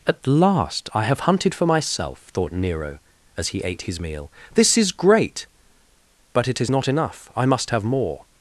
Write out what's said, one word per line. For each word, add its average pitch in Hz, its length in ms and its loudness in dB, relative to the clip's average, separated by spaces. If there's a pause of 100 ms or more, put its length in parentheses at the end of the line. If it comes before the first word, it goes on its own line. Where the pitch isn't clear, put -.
"At - 180 -4
last 151 680 2
I 110 100 0
have 135 180 0
hunted 185 320 0
for 175 120 0
myself!" 151 640 -2
thought 87 240 -4
Nero, 80 480 -4 (360)
as 101 120 -6
he 95 160 -6
ate 92 180 -6
his 87 160 -8
meal. 78 320 -8 (240)
"This 226 240 6
is 202 140 2
great! 190 560 2 (840)
But 120 140 0
it 127 140 -4
is 123 100 0
not 131 180 0
enough. 135 480 -4
I 123 120 0
must 131 240 0
have 113 120 0
more!" 113 440 -4 (140)